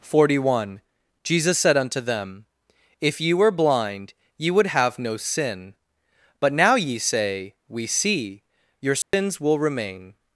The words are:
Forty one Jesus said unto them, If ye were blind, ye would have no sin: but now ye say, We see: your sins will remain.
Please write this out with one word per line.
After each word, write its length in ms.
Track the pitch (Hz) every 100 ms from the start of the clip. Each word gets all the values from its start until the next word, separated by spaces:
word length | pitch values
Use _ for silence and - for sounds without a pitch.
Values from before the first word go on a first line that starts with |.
Forty 500 | - 151 147 143 131
one 300 | 123 104 98 _ _ _ _
Jesus 360 | - 170 160 175
said 180 | 170 143
unto 240 | 131 139
them, 440 | 120 113 98 95 _ _ _ _ _ _
If 220 | 151 -
ye 120 | 160
were 180 | 175 214
blind, 640 | 175 156 127 107 98 98 _ _
ye 140 | - 160
would 180 | 185 196
have 300 | 147 123 -
no 180 | 120
sin: 600 | 110 - - 135 95 92 _ _ _ _ _ _ _
but 120 | 143
now 220 | 147 190
ye 240 | 254 151 113
say, 560 | - 117 104 98 95 _ _
We 160 | 117
see: 560 | 113 - 208 190 104 98 _ _ _ _
your 160 | 135
sins 440 | 139 - 196 196 -
will 200 | 147 151
remain. 560 | 151 135 104 92 92 _ _